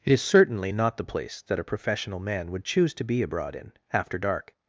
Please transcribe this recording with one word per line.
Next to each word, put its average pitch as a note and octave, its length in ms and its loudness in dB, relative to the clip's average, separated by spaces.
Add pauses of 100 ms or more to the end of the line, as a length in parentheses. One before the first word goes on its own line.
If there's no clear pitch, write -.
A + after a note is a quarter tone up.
It - 80 2
is C3 100 6
certainly A2 500 4
not A2 260 0
the F#2+ 80 -6
place - 380 -8
that F#2 180 -2
a E2 40 -6
professional G2+ 560 -4
man F#2 320 -4
would F#2 120 -6
choose F3 320 2
to - 80 -6
be A#2+ 180 0
abroad D2 340 -4
in - 180 -14 (180)
after - 260 -2
dark. F#2+ 360 -4 (160)